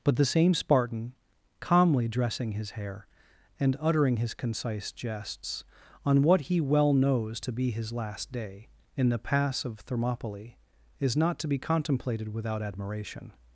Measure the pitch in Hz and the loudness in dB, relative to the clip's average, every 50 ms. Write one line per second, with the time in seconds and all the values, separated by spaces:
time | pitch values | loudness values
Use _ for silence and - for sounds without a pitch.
0 | _ 147 127 123 143 - - 165 165 180 175 - - - 147 131 120 117 117 110 | _ 2 2 2 2 2 4 4 4 6 4 2 2 2 2 2 4 0 -4 -6
1 | 113 123 - _ _ _ _ _ _ _ _ _ - - 170 175 180 175 147 127 | -6 -8 -10 _ _ _ _ _ _ _ _ _ -2 2 4 6 6 6 4 4
2 | 117 117 110 123 123 113 - - 123 113 101 104 107 104 - 110 101 101 98 101 | 2 0 0 0 0 0 -2 -4 -4 -4 -4 -4 -6 -6 -8 -8 -8 -8 -8 -10
3 | - _ _ _ _ _ _ _ _ _ _ _ 139 135 127 - 151 160 160 156 | -14 _ _ _ _ _ _ _ _ _ _ _ 2 2 2 2 0 2 4 4
4 | 147 131 123 110 120 113 - - - 117 110 - - 120 110 104 - - - - | 4 4 2 2 0 -2 -4 -4 -4 -4 -4 -2 -4 -4 -4 -4 -6 -10 -10 -8
5 | - 117 110 104 104 - - - - - - - - _ _ - - - - - | -6 -6 -6 -6 -8 -12 -12 -12 -10 -10 -10 -10 -12 _ _ -20 -20 -20 -20 -4
6 | _ 143 139 139 139 156 185 180 143 - 180 175 151 131 147 147 147 147 143 135 | _ 4 4 4 6 6 4 4 2 0 0 0 2 2 4 4 4 4 4 4
7 | 131 139 135 120 110 110 113 - - - 117 120 127 123 107 117 113 110 117 117 | 4 4 2 0 0 -4 -6 -6 -6 -6 -4 -2 -2 -2 -2 -4 -6 -6 -6 -6
8 | 113 104 104 - - - 123 120 110 98 95 98 107 - - _ _ _ _ - | -6 -6 -8 -10 -12 -8 -8 -8 -8 -8 -10 -14 -18 -20 -20 _ _ _ _ 2
9 | 127 123 120 117 - - 143 143 143 139 127 - - 123 110 107 - - 123 117 | 2 2 2 0 0 0 0 2 2 0 -2 -4 -6 -6 -8 -8 -8 -6 -4 -2
10 | 117 123 123 - - 110 101 101 107 120 - _ _ _ _ _ _ _ _ _ | 0 -2 -2 -4 -6 -8 -8 -8 -12 -14 -18 _ _ _ _ _ _ _ _ _
11 | 143 127 113 147 160 170 165 - - 147 139 135 - - 165 165 151 - 143 123 | -2 0 2 2 2 0 0 -2 -2 -2 -2 -2 0 0 0 0 2 0 -2 0
12 | - 127 117 107 110 110 107 113 104 113 110 107 107 104 98 95 98 101 107 107 | 0 -4 -4 -4 -4 -6 -6 -4 -4 -4 -4 -4 -4 -6 -6 -6 -6 -6 -6 -6
13 | 101 - - - 101 104 - _ _ _ _ | -8 -8 -12 -14 -14 -16 -18 _ _ _ _